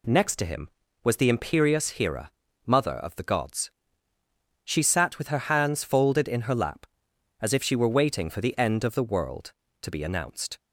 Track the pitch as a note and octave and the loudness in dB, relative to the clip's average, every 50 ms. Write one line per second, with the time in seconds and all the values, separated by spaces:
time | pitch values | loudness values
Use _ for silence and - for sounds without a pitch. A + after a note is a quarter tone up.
0 | _ A2+ A#2+ F3 G#3 - - - G2+ D#2+ - - D2+ - _ _ _ _ _ _ | _ 4 2 4 2 2 -2 -4 -4 -6 -4 -8 -10 -12 _ _ _ _ _ _
1 | _ A#2 A2+ - C3+ B2 A#2 A#2 - - - D#3+ D3+ D3 D3+ D3+ - - - - | _ 0 2 4 4 4 4 2 0 0 2 4 4 4 2 2 -2 -4 -2 -2
2 | A2 E2+ C#2 A#1 - - _ _ _ _ _ _ _ - A#2+ C3+ - - C2 - | -2 -2 -2 -6 -10 -14 _ _ _ _ _ _ _ 2 2 2 2 0 -6 -6
3 | - E2+ - - - - G#2 E2+ C2 - - - - - _ _ _ _ _ _ | -8 -10 -10 -10 -2 -2 -2 -2 -2 -6 -8 -8 -10 -10 _ _ _ _ _ _
4 | _ _ _ _ _ _ _ _ _ _ _ _ _ - - E3 D3+ - - F3 | _ _ _ _ _ _ _ _ _ _ _ _ _ -2 -2 0 2 2 4 2
5 | F3 F3 - - D3 - D3+ C3+ - - D#3 D3 D3 C#3+ D3 - - - - C3 | 2 0 0 -8 -6 -4 -4 -4 -2 0 2 2 2 0 -2 -4 -4 0 2 4
6 | C3+ C#3 C#3 D3+ C3+ - B2 A#2+ A2 A#2+ C3 A#2 F#2 D2 - - - _ _ _ | 4 4 4 2 0 0 -2 -4 -2 -2 -2 0 -2 -2 -4 -12 -20 _ _ _
7 | _ _ _ _ _ _ _ _ - G#2 B2 C3 - - C3+ A#2+ A#2+ A2+ A2+ C#3 | _ _ _ _ _ _ _ _ -2 0 0 0 0 0 0 2 2 2 4 2
8 | D3 D3 - - E2+ D#2+ - G#2 G#2 C3 - - B2 A2 A2 A2 B2 A#2 - C3+ | 2 2 0 -2 -6 -4 -4 -2 -2 -2 0 0 0 2 2 0 0 0 -2 -2
9 | B2 A2 G#2 F#2 D2 B1+ B1+ - - - _ _ _ _ _ _ - - - D2+ | -2 0 -2 -2 -2 -4 -6 -12 -14 -16 _ _ _ _ _ _ -10 -8 -6 -4
10 | D2 E2 F#2 F2 C#2+ A#1 _ - - - - _ _ _ | -4 -2 -2 -4 -4 -6 _ -10 -10 -10 -10 _ _ _